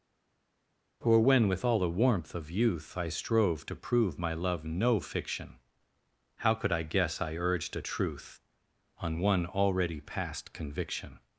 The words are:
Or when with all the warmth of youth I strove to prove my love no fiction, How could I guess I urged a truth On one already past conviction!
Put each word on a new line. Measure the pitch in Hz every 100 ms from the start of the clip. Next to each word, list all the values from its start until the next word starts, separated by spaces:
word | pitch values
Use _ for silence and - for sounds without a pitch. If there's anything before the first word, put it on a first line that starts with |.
| _ _ _ _ _ _ _ _ _ _
Or | 120 113
when | 117 131 104
with | 92
all | 123 113
the | 90
warmth | 87 127 98 - 87
of | 78
youth | 90 117 87 - 90
I | 85
strove | - - 113 101 80 -
to | 76
prove | - 120 104 73
my | 85
love | 82 90 87
no | 76 85 120 107
fiction, | - 87 - - 76 - _ _ _ _ _ _ _ _
How | 113
could | 110 -
I | 85
guess | 78 98 87 -
I | 80
urged | 82 90 90 - -
a |
truth | - - 87 73 - - _ _ _ _ _ _
On | 85 80
one | 98 92 82
already | 95 98 92 87 80
past | - - 87 73 -
conviction! | - 76 78 82 - 76 - _